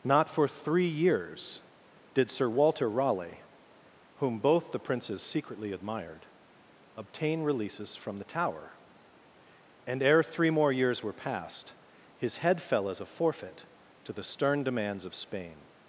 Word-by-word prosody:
Not 145 +5 +5
for 150 -2 +3
three 155 +6 +1
years 160 - 0 0.5
did 130 -6 +3
Sir 130 +3 +1
Walter 145 +1 +4
Raleigh 105 -8 -1 0.8
whom 125 -5 0
both 165 +9 +3
the - - -3
Princes 120 -7 -3
secretly 105 -9 -4
admired 100 -1 -8 0.7
obtain 155 +10 -3
releases 110 -8 -3
from 105 -2 -9
the 100 - -9
Tower, - - -3 1.1
and 125 +2 -3
ere 150 +4 +8
three 165 +1 +2
more 150 -3 +4
years 125 -2 +2
were - - -5
past - - -6 0.4
his - - -3
head 175 +2 +3
fell 100 - 0
as 95 - -6
a - - -8
forfeit 165 -2 -3 0.4
to - - -8
the - - -10
stern 140 +1 +1
demands 105 -7 -2
of 85 - -10
Spain. 85 -7 -9
130 Hz, 145 wpm, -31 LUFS, 105-155 Hz, 1.1 s, ere